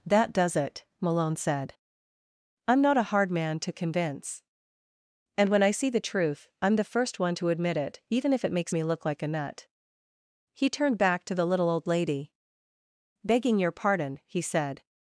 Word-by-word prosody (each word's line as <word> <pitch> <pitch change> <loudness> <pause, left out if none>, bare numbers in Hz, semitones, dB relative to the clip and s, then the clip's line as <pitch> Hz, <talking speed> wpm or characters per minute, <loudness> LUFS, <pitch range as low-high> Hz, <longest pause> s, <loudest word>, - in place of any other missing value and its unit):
"That 210 +5 +4
does 175 -3 +2
it," 145 -4 -3
Malone 165 -3 0
said. 140 -4 -3 0.9
"I'm 245 +4 +6
not 285 -1 +5
a 230 -4 +2
hard 200 -2 +3
man 160 -2 -1
to 180 - -4
convince. 165 -4 -4 0.9
And 205 0 +4
when 205 -1 +5
I 195 - +6
see 270 +6 0
the 235 -4 +1
truth, 165 -9 -2
I'm 195 +3 +4
the 215 - +2
first 240 +3 -2
one 175 -1 0
to 175 -1 -2
admit 170 -1 0
it, 140 -2 -5
even 265 +4 +2
if 255 - 0
it - - 0
makes 175 0 -2
me 165 -3 -1
look 165 0 -2
like 155 -1 -3
a - - -2
nut." 155 - -6 0.9
He 275 0 +1
turned 275 -3 +1
back 180 -3 +3
to 195 - -5
the 180 -2 +1
little 180 0 +2
old 165 -1 -1
lady. 155 -4 -1 0.9
"Begging 230 +1 +3
your 175 -3 +1
pardon," 160 -9 -1
he 180 - -4
said. 155 -5 -2
175 Hz, 190 wpm, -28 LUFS, 160-210 Hz, 0.9 s, I'm